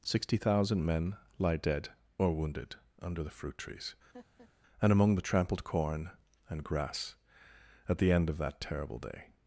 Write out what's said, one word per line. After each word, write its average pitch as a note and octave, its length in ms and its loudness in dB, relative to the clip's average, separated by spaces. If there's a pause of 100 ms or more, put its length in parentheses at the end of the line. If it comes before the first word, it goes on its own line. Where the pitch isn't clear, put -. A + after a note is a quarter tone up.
Sixty - 340 0
thousand G2+ 460 2
men E2 320 0 (220)
lie E2+ 200 2
dead D2+ 320 -2 (280)
or F#2 160 2
wounded D#2 420 -4 (280)
under F2 180 -4
the D2 80 -6
fruit - 280 -10
trees, - 360 -12 (880)
and G#2 100 6
among G#2 220 6
the F#2 80 0
trampled F#2 420 0
corn D#2 460 -2 (360)
and D2+ 160 -8
grass - 520 -4 (760)
at F2+ 80 2
the F#2 160 6
end E2+ 160 4
of D#2 80 -4
that D2+ 240 -6
terrible D2 380 -6
day. - 340 -14 (140)